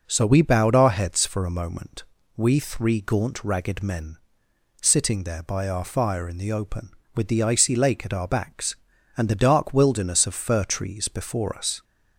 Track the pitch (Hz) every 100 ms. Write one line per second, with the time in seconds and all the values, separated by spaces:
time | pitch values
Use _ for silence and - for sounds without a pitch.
0 | _ - 107 143 156 117 110 127 131 92
1 | 90 - - 98 90 87 85 90 - -
2 | - _ _ - 113 143 - - 113 113
3 | 95 107 117 117 104 92 90 92 98 87
4 | 78 80 _ _ _ _ _ _ - 151
5 | - 104 87 80 82 98 98 90 87 131
6 | 113 92 87 87 101 107 104 110 - -
7 | _ - 110 113 110 120 - 120 135 113
8 | 98 98 92 123 - - - - _ _
9 | _ - 110 101 127 151 - 135 139 113
10 | 90 85 - - - 113 92 - 98 104
11 | - - - 120 104 - - - _ _
12 | _